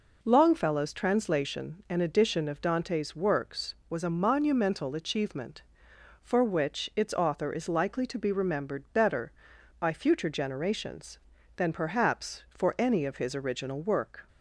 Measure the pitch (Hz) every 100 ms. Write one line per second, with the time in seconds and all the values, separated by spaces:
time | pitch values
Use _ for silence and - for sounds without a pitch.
0 | _ _ 226 247 330 320 160 147 151 -
1 | 214 214 - 151 139 135 135 170 - 175
2 | 170 208 220 170 147 147 175 170 170 165
3 | 147 151 202 151 - - - - _ 170
4 | 170 170 202 277 294 262 196 196 135 151
5 | - 220 208 - 131 - - _ - -
6 | - - - 247 240 175 147 - - -
7 | 214 - 170 143 147 160 175 165 196 -
8 | 254 233 202 196 190 147 139 139 - 220
9 | 214 131 113 - - - - - 165 156
10 | 277 330 165 147 135 135 175 214 - 78
11 | - - - - _ - 175 160 160 220
12 | 196 120 - - - - 180 - 247 208
13 | 139 - 127 139 135 127 131 135 175 175
14 | 110 - - _